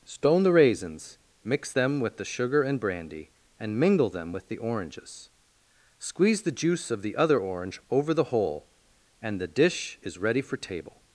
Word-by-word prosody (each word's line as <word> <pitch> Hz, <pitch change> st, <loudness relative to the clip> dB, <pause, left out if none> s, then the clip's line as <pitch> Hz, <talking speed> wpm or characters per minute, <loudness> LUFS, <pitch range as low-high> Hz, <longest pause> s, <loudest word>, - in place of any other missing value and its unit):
Stone 160 Hz, +6 st, +3 dB
the 190 Hz, -1 st, +5 dB
raisins, 95 Hz, -, +3 dB, 0.2 s
mix 140 Hz, +7 st, -3 dB
them 135 Hz, +2 st, +1 dB
with 110 Hz, -3 st, -3 dB
the -, -, -8 dB
sugar 130 Hz, +4 st, +1 dB
and 135 Hz, 0 st, -2 dB
brandy, 80 Hz, -8 st, -6 dB, 0.3 s
and 110 Hz, +1 st, -5 dB
mingle 190 Hz, -, +5 dB
them 85 Hz, -2 st, -9 dB
with 95 Hz, +1 st, -10 dB
the 110 Hz, -, -7 dB
oranges. 110 Hz, -, -8 dB, 0.7 s
Squeeze 205 Hz, +3 st, +2 dB
the 170 Hz, -, -2 dB
juice 165 Hz, +1 st, -1 dB
of 110 Hz, -4 st, -3 dB
the 105 Hz, -, -6 dB
other 155 Hz, 0 st, +4 dB
orange 95 Hz, -1 st, -7 dB
over 145 Hz, +4 st, +2 dB
the 160 Hz, -1 st, +2 dB
whole, -, -, -2 dB, 0.5 s
and 105 Hz, -4 st, -5 dB
the 90 Hz, -, -5 dB
dish -, -, +1 dB
is -, -, -10 dB
ready -, -, 0 dB
for -, -, -7 dB
table. -, -, -11 dB
115 Hz, 180 wpm, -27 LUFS, 95-155 Hz, 0.7 s, the